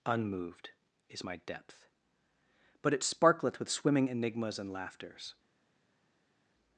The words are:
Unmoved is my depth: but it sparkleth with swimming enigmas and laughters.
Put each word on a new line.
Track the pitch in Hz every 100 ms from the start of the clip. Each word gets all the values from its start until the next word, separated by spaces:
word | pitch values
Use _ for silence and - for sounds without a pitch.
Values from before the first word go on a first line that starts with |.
Unmoved | - 117 107 95 87 - - _ _ _ _
is | 110
my | 95 87
depth: | - 85 - - _ _ _ _ _ _ _ _ _ _
but | 127
it | 135
sparkleth | - - 165 165 131 -
with | 117
swimming | - 151 143 131
enigmas | 120 117 113 110 107
and | 98
laughters. | 95 92 - 87 - - - _ _ _ _ _ _ _ _ _ _ _ _ _